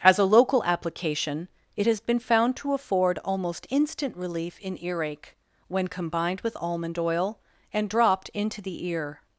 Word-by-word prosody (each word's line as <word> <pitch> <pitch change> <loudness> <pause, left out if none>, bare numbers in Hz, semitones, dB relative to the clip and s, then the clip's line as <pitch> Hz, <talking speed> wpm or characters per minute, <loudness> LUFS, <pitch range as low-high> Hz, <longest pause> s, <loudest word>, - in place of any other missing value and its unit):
As 185 0 +9
a 200 - +5
local 240 +5 +7
application, 165 -2 -1 0.3
it 205 - +1
has 225 -2 +3
been 235 +2 +1
found 235 +1 +3
to 280 0 -2
afford 185 -9 +1
almost 185 -3 -3
instant 290 0 0
relief 175 -1 -5
in 190 -2 -6
earache, 160 -4 -5 0.3
when 185 0 -1
combined 175 0 -2
with 230 0 -3
almond 170 0 -4
oil, 170 +5 0 0.4
and 210 -1 0
dropped 210 -4 +3
into 210 0 -3
the 185 -2 -7
ear. 155 -4 -4
185 Hz, 160 wpm, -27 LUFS, 170-220 Hz, 0.4 s, As